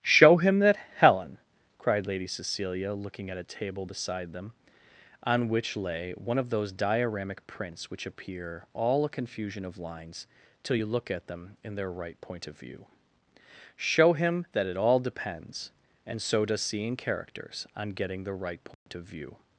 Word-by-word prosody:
"Show 160 +3 +11
him 195 +3 +5
that, 205 0 +7 0.2
Helen," - - +7 0.4
cried 105 -2 +1
Lady 95 -2 -3
Cecilia, 95 +1 -4
looking 100 -1 -9
at 95 - -7
a 90 - -8
table 95 +1 -8
beside 90 -2 -6
them, 100 +6 -11 0.7
on 120 -1 +2
which 115 0 -1
lay 90 -3 -5
one 120 +7 -2
of 125 -2 -3
those 105 -2 -1
dioramic 100 0 -1
prints - - -10
which - - -8
appear 85 -3 -10
all 125 +6 +2
a 150 - 0
confusion 110 -7 -7
of 90 - -10
lines 85 -1 -11 0.4
till - - 0
you 110 -2 +1
look 120 +2 -3
at 85 - -5
them 85 +4 -12
in 105 -2 -10
their 95 -2 -4
right 85 -2 -10
point 90 -3 -11
of 75 -1 -14
view. 65 -2 -15 0.9
"Show 160 +2 +6
him 170 +2 0
that 95 - 0
it 90 0 -5
all 120 +6 +5
depends, 125 0 -7 0.3
and 115 -1 -7
so 105 +2 +2
does 110 0 -1
seeing 110 +4 -2
characters, - - -6
on 105 -1 -6
getting 95 0 -5
the 100 -1 -5
right 90 -3 -8
point - - -16
of 85 - -12
view." - - -13
100 Hz, 175 wpm, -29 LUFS, 90-115 Hz, 0.9 s, Show